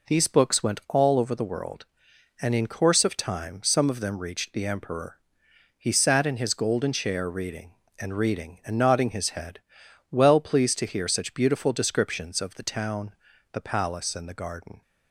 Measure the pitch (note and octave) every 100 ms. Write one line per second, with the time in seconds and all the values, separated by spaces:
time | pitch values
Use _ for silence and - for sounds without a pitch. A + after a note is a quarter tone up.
0 | _ D#3 - D3 C3 - A2 G2+ - C#3
1 | C#3 C#3 A#2+ A#2+ G#2 F#2 G1+ - - _
2 | _ _ _ _ B2 A#2 A2+ - E3 E3+
3 | - - - F2 E2+ F#2+ - - C#3+ B2
4 | G#2 G2+ F2+ F2+ - A2 G2+ G2+ - E2
5 | E2 - _ _ _ _ _ _ A#2+ -
6 | - C3+ D3 B2 A#2+ - A2 A#2+ C#3 C#3+
7 | - F#2 F2+ F2+ F#2 D#2+ E2+ _ _ -
8 | G2 G2 A2 F#2 E2 F2+ - A2+ C3 B2+
9 | B2 G#2 - - E2 - _ - - -
10 | _ B2+ C#3 D3+ - C#3+ B2+ - A2+ G#2
11 | F2 - F2+ - B2+ C#3 C#3+ A#2+ - -
12 | G#2 - E2+ - F#2+ - - A2+ G#2+ G#2+
13 | G#2 _ _ _ _ - - A2 F2+ F2
14 | - F2 E2+ F2+ F2 E2+ - - _ _
15 | _